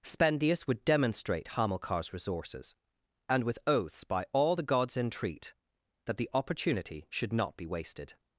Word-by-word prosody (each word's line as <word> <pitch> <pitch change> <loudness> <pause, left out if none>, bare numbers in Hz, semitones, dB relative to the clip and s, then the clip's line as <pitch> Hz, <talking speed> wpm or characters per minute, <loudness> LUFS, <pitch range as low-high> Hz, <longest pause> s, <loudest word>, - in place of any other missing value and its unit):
Spendius 160 +1 +4
would 130 -4 0
demonstrate 140 - +3
Hamilcar's - - -1
resources, 65 - -4 0.5
and 130 -1 +4
with 120 -1 -2
oaths - - +2
by 95 0 -2
all 145 +6 +5
the 170 - -1
gods 130 -3 +2
entreat 120 -3 -3 0.5
that - - -3
the - - -2
opportunity 75 +1 -1
should - - -2
not 115 -2 0
be 85 - -9
wasted. 85 -1 -4
125 Hz, 145 wpm, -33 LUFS, 105-150 Hz, 0.5 s, all